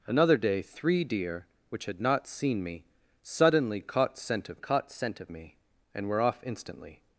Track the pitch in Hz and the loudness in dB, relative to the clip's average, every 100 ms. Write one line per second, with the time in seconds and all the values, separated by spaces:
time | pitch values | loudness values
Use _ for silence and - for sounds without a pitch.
0 | - 127 165 139 104 98 - - 151 180 | 0 4 6 6 4 0 -4 -4 0 2
1 | 143 107 87 87 - _ _ 110 - 90 | 0 -2 -2 -6 -10 _ _ -8 -8 -2
2 | 120 139 - - 143 110 87 85 - _ | 2 2 -2 -4 -2 -2 -4 -8 -16 _
3 | _ _ - - 160 156 120 104 - 127 | _ _ -16 4 6 6 2 -4 -2 0
4 | 131 - - 110 92 85 - 135 - - | 0 0 -4 -4 -4 -14 -2 -2 -2 -8
5 | 120 98 - 82 80 _ _ _ _ 104 | -8 -6 -12 -14 -14 _ _ _ _ -8
6 | 101 104 120 - 127 107 - 87 78 82 | -2 2 0 0 -8 -8 -10 -14 -16 -18
7 | _ | _